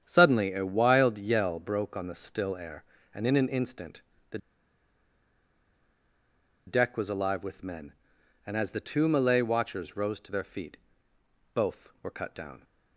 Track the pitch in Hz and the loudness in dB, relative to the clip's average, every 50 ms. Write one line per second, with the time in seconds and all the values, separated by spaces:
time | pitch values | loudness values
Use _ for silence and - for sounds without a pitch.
0 | _ - - 170 175 156 127 110 101 95 92 98 98 95 95 107 117 123 127 135 | _ 2 8 8 8 8 8 2 2 0 -2 -2 -4 -2 2 4 6 6 6 6
1 | 135 123 107 104 101 104 117 110 101 90 82 82 85 104 104 104 104 - - 101 | 6 4 2 -2 -2 0 2 2 2 0 -2 -4 -4 -2 -2 -2 -2 -4 -6 -8
2 | 90 90 87 - - - _ 110 101 98 92 90 87 82 76 - _ _ _ _ | -6 -6 -8 -10 -12 -8 _ -4 -4 -4 -4 -6 -8 -12 -12 -14 _ _ _ _
3 | _ _ - 107 110 123 135 139 131 131 135 127 127 - - - 90 80 - - | _ _ -10 -4 0 2 2 2 2 2 0 -2 -4 -4 -6 -12 -12 -14 -14 -20
4 | _ _ _ _ _ _ - 107 _ _ _ _ _ _ _ _ _ _ _ _ | _ _ _ _ _ _ -12 -12 _ _ _ _ _ _ _ _ _ _ _ _
5 | _ _ _ _ _ _ _ _ _ _ _ _ _ _ _ _ _ _ _ _ | _ _ _ _ _ _ _ _ _ _ _ _ _ _ _ _ _ _ _ _
6 | _ _ _ _ _ _ _ _ _ _ _ _ _ 95 92 123 123 - - 117 | _ _ _ _ _ _ _ _ _ _ _ _ _ -2 2 2 2 2 0 -6
7 | 104 98 104 98 98 95 98 90 95 98 - - - 92 87 80 71 71 - _ | -4 -4 -2 -2 0 -2 -2 -2 -4 -10 -10 -8 -10 -10 -8 -8 -12 -16 -18 _
8 | _ _ _ _ _ _ _ _ _ 104 104 110 107 95 - 107 - - - 143 | _ _ _ _ _ _ _ _ _ -6 -4 -4 -4 -2 -4 -8 -8 -4 -2 0
9 | 156 160 156 139 127 123 123 123 123 110 113 117 113 - - 98 85 - - 98 | 2 2 2 2 4 4 4 2 2 2 0 0 0 -2 -6 -8 -8 -8 -4 -4
10 | 104 104 107 - - - 98 98 92 - - 101 85 - - _ _ _ _ _ | -2 -2 -4 -6 -10 -6 -6 -6 -6 -6 -10 -10 -10 -10 -14 _ _ _ _ _
11 | _ _ _ _ _ _ _ _ _ _ _ 120 107 92 - - - - _ _ | _ _ _ _ _ _ _ _ _ _ _ 0 0 0 -2 -8 -20 -20 _ _
12 | - 90 - - 92 - _ - 80 73 65 64 _ _ _ _ _ _ _ | -10 -10 -8 -8 -10 -10 _ -12 -12 -12 -14 -18 _ _ _ _ _ _ _